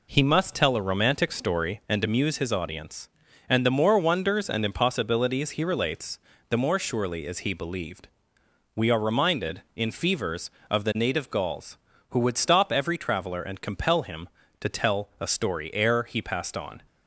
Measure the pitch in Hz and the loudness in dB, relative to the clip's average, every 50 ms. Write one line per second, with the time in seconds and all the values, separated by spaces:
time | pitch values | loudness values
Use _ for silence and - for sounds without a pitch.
0 | _ - - 143 135 139 151 180 190 - - - 156 139 127 110 95 95 95 98 | _ 2 2 4 6 6 4 4 2 0 0 2 2 4 4 2 2 2 2 4
1 | 107 123 143 - 175 - - - - 101 87 85 82 85 101 - _ - 107 107 | 4 2 2 2 -2 -2 -2 -4 -2 0 0 0 0 -2 -4 -6 _ -2 0 0
2 | 98 107 107 123 143 156 147 - 139 117 113 92 85 80 80 76 78 80 - - | 2 2 2 2 2 2 0 -2 -2 -2 0 -2 -2 -4 -6 -10 -10 -12 -14 -16
3 | - _ _ _ _ _ - - _ - 127 127 123 123 131 139 151 190 220 202 | -16 _ _ _ _ _ -20 -20 _ 2 2 4 4 4 4 4 4 4 4 4
4 | 160 160 170 185 185 196 202 214 196 - - 107 107 101 - - 120 127 - - | 4 2 2 2 0 0 0 0 -2 -2 -2 0 0 0 0 2 0 2 2 0
5 | 110 101 117 113 123 120 127 131 151 147 - - 156 180 180 127 90 80 - - | -2 0 0 2 2 0 0 -2 -4 -4 -4 -4 -2 -2 0 0 -2 -2 -4 -6
6 | - - - _ _ _ - _ _ _ 117 117 127 143 185 185 - - - 110 | -10 -14 -14 _ _ _ -20 _ _ _ 0 0 2 0 0 0 -2 -4 -2 -2
7 | 101 90 85 82 73 78 90 - - 104 90 85 87 85 90 92 82 80 - - | -2 -2 -4 -4 -6 -6 -8 -4 -4 -4 -4 -4 -6 -6 -4 -6 -6 -8 -12 -16
8 | - - _ _ _ _ _ _ _ _ _ _ _ _ _ 107 113 117 120 110 | -20 -20 _ _ _ _ _ _ _ _ _ _ _ _ _ 0 4 4 4 4
9 | 107 110 113 131 156 180 175 120 87 80 80 - - _ _ - 113 110 - - | 2 2 2 2 2 2 0 0 -2 -6 -6 -8 -14 _ _ -4 -4 -4 -2 -2
10 | - 180 190 147 107 85 82 87 - - _ _ - _ 107 107 101 110 107 107 | -2 -2 0 0 -2 -4 -4 -6 -8 -12 _ _ -4 _ -2 0 0 0 0 2
11 | 117 127 131 151 131 - - 104 95 85 73 78 - - - _ _ _ _ _ | 0 2 0 -2 -4 -2 -2 -2 -2 -2 -4 -6 -10 -18 -20 _ _ _ _ _
12 | _ _ - 123 117 123 117 - - - 170 185 202 - 117 135 139 165 170 170 | _ _ 0 2 2 2 0 0 2 4 4 4 4 2 0 -2 0 -2 -6 -4
13 | - - 110 95 92 95 90 90 - 95 98 - - - 104 - - - 170 170 | -2 -2 -2 -2 -2 -4 -6 -4 -4 -6 -8 -6 -6 -6 -6 -2 0 2 2 0
14 | 120 - 82 78 85 - _ _ _ _ _ _ - - - - - 113 101 101 | 0 -4 -8 -10 -10 -12 _ _ _ _ _ _ -6 -6 -2 0 0 0 0 0
15 | 104 _ _ _ 98 - - - - 101 90 80 76 78 - 104 107 113 120 120 | -4 _ _ _ -4 -4 -2 -2 -2 -2 -2 -4 -6 -6 -2 2 2 2 2 2
16 | 117 - - 113 - - 95 90 90 - - 92 78 67 53 - - _ _ _ | -2 -4 -6 -6 -4 -4 -6 -6 -6 -6 -8 -8 -8 -8 -14 -16 -20 _ _ _
17 | _ | _